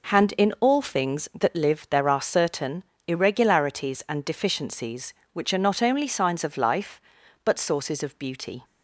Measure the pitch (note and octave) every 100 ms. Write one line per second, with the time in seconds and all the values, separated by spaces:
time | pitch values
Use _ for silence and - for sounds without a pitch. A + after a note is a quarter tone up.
0 | - G3+ G3+ - G#3 - B3+ C#4+ - -
1 | C3+ C#3+ - E3+ F#3+ E3+ D3 D#3 - C#3+
2 | C#3+ C#3 - F3+ E3+ - C3 E3 - _
3 | - E3+ G3 G#3 A3+ E3+ C#3+ - C#3 C3+
4 | - D3 C#3+ D#3 G3 - C3+ - A#2 A#2+
5 | - _ _ F3 - F#3+ G3 F#3+ A#3+ C4+
6 | D4 - F3+ E3+ D3+ C#3+ A#2 D#3+ G#3 -
7 | _ _ - _ - - - D3 - D3+
8 | C#3+ _ C3+ C3 - B2 - _